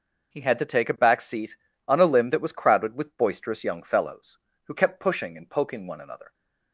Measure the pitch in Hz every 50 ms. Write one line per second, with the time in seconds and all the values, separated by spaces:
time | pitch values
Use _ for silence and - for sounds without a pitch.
0 | _ _ _ _ _ _ _ 147 123 135 123 127 113 - - 123 117 - - -
1 | 123 117 120 123 - - - 110 107 107 - _ _ _ _ _ _ - 135 160
2 | 185 170 139 120 113 123 - - 123 165 - - - 131 110 95 104 110 113 131
3 | 151 - _ _ 123 101 92 - - 117 110 - - 104 87 85 - - - 104
4 | 85 73 71 - - - - _ _ _ _ _ _ - 147 - 190 185 - _
5 | - 190 180 - - 87 82 80 85 _ - 147 143 143 - 113 92 90 80 76
6 | 73 71 62 - - - _ _ _ _ _ _ _ _